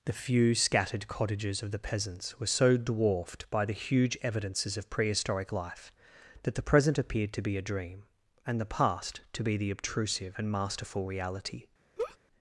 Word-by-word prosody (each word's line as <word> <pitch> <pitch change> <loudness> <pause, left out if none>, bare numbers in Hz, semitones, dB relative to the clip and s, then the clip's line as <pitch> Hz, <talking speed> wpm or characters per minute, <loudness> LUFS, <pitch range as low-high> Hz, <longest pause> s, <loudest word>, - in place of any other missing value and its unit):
The - - -2
few 120 -2 +4
scattered 105 -1 +3
cottages 105 -1 -2
of 105 - -6
the 105 - -4
peasants 100 -2 -5
were 110 - -5
so 125 +4 +7
dwarfed 110 -7 0
by 105 -1 +2
the 105 -2 -4
huge 125 0 +3
evidences 105 -4 -1
of 105 -1 -8
prehistoric 100 -3 0
life, 90 -1 -6 0.5
that - - -2
the - - -3
present 150 0 +6
appeared 110 -6 -1
to - - -3
be 100 -2 -2
a 95 +1 -6
dream 95 0 -6 0.4
and 120 -2 0
the - - -2
past - - 0
to - - -3
be 110 -2 +1
the 100 -1 -1
obtrusive 100 -2 -2
and 105 -1 -2
masterful 100 -1 -3
reality. 95 -8 -6
105 Hz, 170 wpm, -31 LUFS, 100-115 Hz, 0.5 s, so